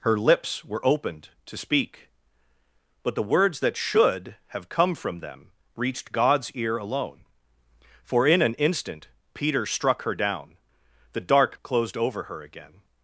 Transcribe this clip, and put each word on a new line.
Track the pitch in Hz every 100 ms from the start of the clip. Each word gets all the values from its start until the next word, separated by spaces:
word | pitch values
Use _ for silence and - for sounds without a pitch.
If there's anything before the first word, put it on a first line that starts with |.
Her | 117 107
lips | 117 170 - -
were | 123 107
opened | 127 147 101 78 - _
to | - -
speak: | - 147 107 - - _ _ _ _ _ _ _ _ _
but | 123
the | 113
words | 104 160 196 156
that | 127 -
should | - - 160 92 95 98 _
have | 101 90
come | - 185
from | 165 127 87
them | 78 67 - _ _
reached | - 123 127 -
God's | 117 123 143 120
ear | 131 113 113
alone; | 104 135 101 69 _ _ _ _ _ _ - -
for | - 120 139
in | 180
an | 127
instant | 117 151 175 - 78 - _ _
Peter | - 147 135
struck | 107 - 139 123
her | 117
down, | 92 104 90 71 _ _ _ _ _ _
the | 92
dark | 90 139 131 -
closed | - 123 113 113
over | 117 104
her | - 82
again.... | 76 82 73 87 _ _